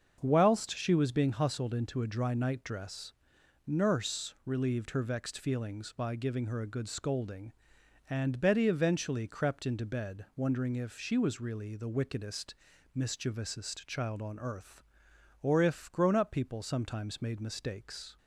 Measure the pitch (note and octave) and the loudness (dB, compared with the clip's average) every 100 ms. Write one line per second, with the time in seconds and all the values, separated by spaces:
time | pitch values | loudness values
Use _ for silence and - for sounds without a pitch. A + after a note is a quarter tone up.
0 | _ _ C3 D#3 G3 A3 - - - E3+ | _ _ 4 8 8 6 0 -4 4 6
1 | C#3+ B2 C#3 C3 D3 - B2 A#2+ A2+ C3 | 6 4 2 2 0 0 -2 0 -2 -2
2 | A2+ A2 B2 A#2+ B2+ C3 - G#2 F#2+ - | -2 0 0 2 0 -2 -6 -8 -8 -12
3 | - _ _ _ _ _ - D3+ G#3 D3 | -14 _ _ _ _ _ -4 2 4 2
4 | - - - - - C3 C3 A#2+ G#2+ C3+ | 0 -6 -8 -10 -4 0 2 0 0 -2
5 | A#2 A#2+ - - C#3+ B2+ G#2+ G#2 A2 - | -2 -4 -6 -6 -4 -2 -4 -6 -10 -6
6 | A#2 A#2 C3 B2 A2+ A#2+ G#2+ A#2+ G#2+ - | -4 -2 -2 -2 -2 -2 -4 -6 -6 -4
7 | D3 C3+ G#2+ F#2+ G#2+ _ _ - _ _ | -2 -2 -2 -8 -14 _ _ -20 _ _
8 | - C3+ C3+ B2 F3+ G#3 A3 D#3+ E3 F3 | -6 -2 0 4 4 6 4 4 4 2
9 | - B2+ A2 - D3 - - A2+ A2 B2 | 0 -2 -4 0 0 0 -2 -2 -2 -4
10 | G2+ G2 G#2+ - C3 B2+ B2+ B2 A#2+ - | -4 -8 -12 -2 0 2 0 -2 -4 -8
11 | - A#3+ G3 A#2 A#2+ A2 G#2 G#2+ A#2 A#2+ | 0 2 2 0 -6 -6 -8 -6 -2 0
12 | - A#2+ G#2 - - - - _ _ C3 | 0 -2 -6 -10 -12 -16 -20 _ _ -2
13 | B2+ - C3 A2+ G#2+ - - - - - | -2 -2 -4 -2 -6 -6 -8 -10 -8 -4
14 | A2+ G#2+ G#2+ G#2 B2 G2+ - - _ _ | -4 -4 -6 -6 -6 -6 -12 -20 _ _
15 | - - - _ C3+ D#3+ E3+ - - - | -20 -20 -20 _ 2 6 4 2 -10 2
16 | F3+ G#3 G#3 C#3 B2 A2+ - C3 A#2 A2 | 4 4 2 -2 -2 -6 -2 -2 -2 -4
17 | G#2 - A#2 A2 A2 - B2 G2 - - | -6 -4 -4 -4 -6 -6 -6 -8 -12 -14
18 | - - | -14 -18